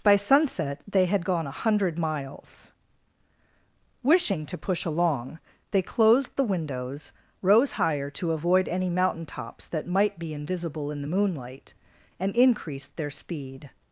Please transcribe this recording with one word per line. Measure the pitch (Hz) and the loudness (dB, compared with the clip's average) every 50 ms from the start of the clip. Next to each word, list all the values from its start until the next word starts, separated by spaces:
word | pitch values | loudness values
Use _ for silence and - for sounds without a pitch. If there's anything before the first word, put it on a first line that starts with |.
| _ | _
By | 208 202 | 6 4
sunset | 202 - - 277 294 320 254 - - 156 139 143 - _ - | 4 6 4 4 4 4 2 -2 -2 -2 -2 -4 -6 _ 0
they | - 196 185 | 2 2 2
had | 170 202 190 170 | 4 2 0 0
gone | - 185 165 160 | 0 0 0 -2
a | 139 | -4
hundred | 139 - - 226 214 208 202 180 156 165 | -6 -2 0 2 2 2 2 0 0 -2
miles. | 165 156 156 147 135 135 - - - - - - - - _ _ _ _ _ _ _ _ _ _ _ _ _ _ _ _ _ _ _ _ _ _ _ _ _ _ - | -2 -2 -2 -4 -4 -6 -10 -14 -16 -18 -20 -20 -20 -20 _ _ _ _ _ _ _ _ _ _ _ _ _ _ _ _ _ _ _ _ _ _ _ _ _ _ 2
Wishing | 247 320 359 - - 190 156 156 | 2 2 4 2 0 -2 -4 -4
to | - - | -8 -8
push | 160 - - 180 - - | -6 -4 -4 -2 -2 -2
along, | 170 151 165 175 170 143 120 120 131 156 - _ _ _ _ _ _ | -2 0 2 2 2 0 -2 -4 -8 -12 -14 _ _ _ _ _ _
they | - 190 185 | -2 -2 -2
closed | - - - 220 220 226 269 269 - _ | -2 0 4 6 6 6 4 2 -2 _
the | - 269 | -2 0
windows, | 208 190 175 160 147 135 127 127 127 139 151 - - _ _ _ _ _ _ | 0 0 -2 -2 -4 -4 -4 -4 -6 -6 -8 -10 -16 _ _ _ _ _ _
rose | - 185 208 226 277 277 | 2 4 6 6 4 2
higher | - - 190 165 151 143 139 143 | 0 0 0 2 2 0 -2 -6
to | _ - 180 165 | _ -4 -2 -2
avoid | 160 151 151 175 180 185 180 - | -2 0 2 2 2 2 2 0
any | 156 185 185 180 | -2 -2 0 0
mountain | 170 175 185 185 - 165 165 | 0 2 2 0 0 -4 -10
tops | - - - 113 120 - - - - | -8 -8 -8 -8 -8 -10 -14 -10 -6
that | - 156 - | -6 -6 -4
might | 175 175 190 208 208 - 170 | 0 0 2 2 0 0 -6
be | 165 160 | -8 -6
invisible | 151 147 151 147 185 175 170 160 139 160 147 143 | -6 -6 -4 -4 -4 -4 -4 -6 -4 -4 -6 -4
in | 151 143 | -4 -4
the | 143 | -4
moonlight, | 143 170 196 208 196 175 143 123 123 131 - _ - - _ _ _ _ _ _ _ _ _ | -2 0 0 0 0 -2 -4 -8 -10 -12 -14 _ -20 -20 _ _ _ _ _ _ _ _ _
and | 185 202 180 | -4 0 4
increased | 233 254 262 226 - - 160 139 135 - - _ | 4 6 6 4 2 -2 -6 -6 -6 -8 -10 _
their | - 151 147 | -6 -6 -6
speed. | - - - - 175 151 139 131 135 131 147 135 _ _ _ _ | -6 -10 -8 -6 -6 -6 -6 -8 -10 -12 -14 -16 _ _ _ _